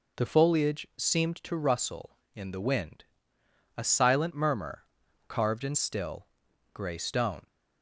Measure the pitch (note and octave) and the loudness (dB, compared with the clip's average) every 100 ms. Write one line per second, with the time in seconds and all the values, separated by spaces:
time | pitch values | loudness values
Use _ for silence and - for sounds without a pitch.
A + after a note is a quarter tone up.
0 | _ - B2 D#3 E3+ D#3+ D3 D3+ - - | _ -4 4 6 6 6 2 -2 -10 -6
1 | - E3 E3 E3+ - E3+ D3 B2 - E2+ | 0 0 0 -4 -8 -2 0 0 -2 -6
2 | - _ _ A2 F#2+ F#2+ A2 B2+ D#2 - | -14 _ _ -10 -6 -4 -2 -2 -4 -14
3 | - _ _ _ _ _ _ - - - | -20 _ _ _ _ _ _ -8 -2 4
4 | B2+ C3+ E3 C#3+ D3+ B2 D#2 - _ _ | 4 4 0 0 0 0 -6 -10 _ _
5 | _ _ _ - G#2+ A2 C3+ D3 - G#2 | _ _ _ 0 0 0 -4 -4 -4 -4
6 | E2+ - - _ _ _ _ - F#2+ E2+ | -4 -8 -14 _ _ _ _ -8 -6 -6
7 | - B2+ A#2 E2 - _ _ _ | -4 -2 -2 -4 -14 _ _ _